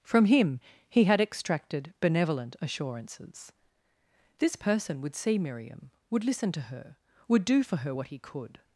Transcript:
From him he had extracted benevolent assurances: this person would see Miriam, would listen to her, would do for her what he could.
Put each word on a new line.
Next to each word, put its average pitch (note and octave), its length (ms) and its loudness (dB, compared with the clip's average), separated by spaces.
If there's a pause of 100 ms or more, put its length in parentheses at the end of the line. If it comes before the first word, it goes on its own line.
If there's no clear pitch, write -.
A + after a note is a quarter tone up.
From A3+ 220 4
him G3 340 4 (300)
he A#3 160 6
had G3+ 160 4
extracted D#3 760 -4
benevolent D#3+ 600 0
assurances: - 880 -10 (880)
this E4 160 0
person G#3 460 -2
would D3 140 -6
see A3 220 0
Miriam, C3 540 -6 (180)
would A3+ 140 -2
listen A#3 300 -2
to D#3 80 -6
her, B2 360 -14 (300)
would A3+ 180 4
do C4 180 4
for G3 140 -2
her C3 180 -4
what C3 140 -6
he C#3 120 -14
could. - 400 -12 (160)